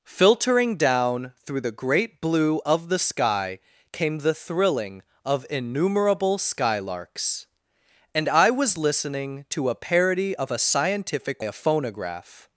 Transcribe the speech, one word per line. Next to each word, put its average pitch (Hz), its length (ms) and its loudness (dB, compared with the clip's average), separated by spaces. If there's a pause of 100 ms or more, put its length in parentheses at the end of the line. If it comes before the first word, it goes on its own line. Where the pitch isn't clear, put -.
Filtering 240 720 4
down 127 560 2 (100)
through 139 180 -4
the 117 100 -4
great 139 500 -2
blue 160 440 2
of 165 240 2
the 180 100 0
sky 98 600 -2 (320)
came 156 280 -4
the 151 140 0
thrilling 135 720 -2 (220)
of 139 240 0
innumerable 190 880 0
skylarks. 98 1080 -4 (680)
And 156 140 -2
I 160 220 6
was 247 280 0
listening 139 720 -2
to 135 200 0
a 117 60 -2
parody 185 600 0
of 135 160 -4
a 120 80 -4
scientific 151 880 -2
a 104 100 -6
phonograph. 104 1040 -4